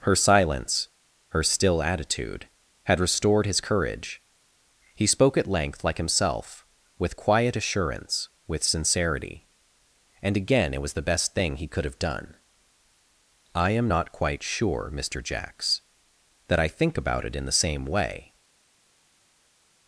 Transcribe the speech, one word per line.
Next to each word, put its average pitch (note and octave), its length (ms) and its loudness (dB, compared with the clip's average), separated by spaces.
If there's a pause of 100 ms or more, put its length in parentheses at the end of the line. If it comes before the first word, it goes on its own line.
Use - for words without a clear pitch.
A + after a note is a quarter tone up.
Her G2 120 6
silence, E2+ 720 4 (420)
her D#2+ 140 0
still F2 400 2
attitude, C2 640 -4 (380)
had F2+ 140 4
restored G#2 460 4
his G2+ 160 0
courage. C#2 640 -4 (720)
He A2 100 0
spoke C3+ 320 4
at - 80 0
length D#2 380 -2
like E2 140 0
himself, D#2+ 680 -2 (320)
with F2 180 -2
quiet A#2 400 2
assurance, - 720 -4 (200)
with D#2 160 -2
sincerity; D#2+ 840 -2 (720)
and G2+ 160 -2
again G2+ 380 2
it C2+ 80 -4
was D2 120 -6
the D2+ 140 -4
best E2+ 280 0
thing E2 220 -2
he D2+ 100 -8
could D2+ 180 -4
have D2 140 -8
done. C#2+ 380 -6 (1160)
"I F2 180 2
am A#2 180 0
not E2 260 0
quite D2 280 -2
sure, - 480 -2
Mister C#2 320 -6
Jacks, - 600 -6 (680)
that E2 120 2
I D#2+ 100 2
think D#3+ 260 0
about B1 300 -2
it A#1 100 -8
in C#2 80 -4
the C2+ 180 0
same C#2+ 240 -2
way." C#2+ 500 -4 (1500)